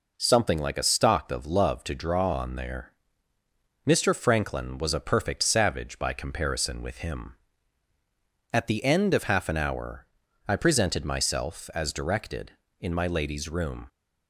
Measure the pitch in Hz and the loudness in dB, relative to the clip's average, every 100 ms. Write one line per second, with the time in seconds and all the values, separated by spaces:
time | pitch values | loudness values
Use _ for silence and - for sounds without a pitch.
0 | _ _ - 120 113 80 71 71 - - | _ _ 4 6 6 0 0 0 0 4
1 | 120 92 - 62 69 92 90 64 - 67 | 4 4 0 -6 0 2 4 2 -6 -6
2 | 80 90 92 69 62 64 62 64 - _ | 0 0 2 0 -4 -6 -8 -8 -12 _
3 | _ _ _ _ _ _ _ _ - 170 | _ _ _ _ _ _ _ _ 2 2
4 | - 175 - 113 98 67 64 65 78 76 | 2 2 2 2 2 -4 -6 -4 -2 -2
5 | - 113 - 71 - 113 101 64 60 - | 2 0 0 -2 2 4 2 0 -10 -4
6 | 67 65 71 - 73 64 - 60 60 - | -4 -4 -8 -2 -2 -2 -4 -4 -10 -8
7 | 85 67 57 - _ _ _ _ _ _ | -6 -6 -10 -16 _ _ _ _ _ _
8 | _ _ _ _ _ 117 - 107 131 170 | _ _ _ _ _ -2 0 0 2 2
9 | 208 139 - 95 - 78 73 62 60 57 | 4 2 2 0 2 -2 -2 -4 -8 -12
10 | _ _ _ _ - 98 170 135 90 82 | _ _ _ _ -4 2 2 4 2 0
11 | 71 67 - 67 71 - - 82 76 73 | -2 -2 -2 -2 -4 -8 -8 -4 -4 -2
12 | 71 107 - 60 50 _ _ _ 92 85 | -2 -2 -2 -8 -10 _ _ _ -4 -2
13 | 87 85 73 73 78 82 78 60 - _ | 0 0 0 -4 -4 -2 -2 -4 -12 _
14 | _ _ | _ _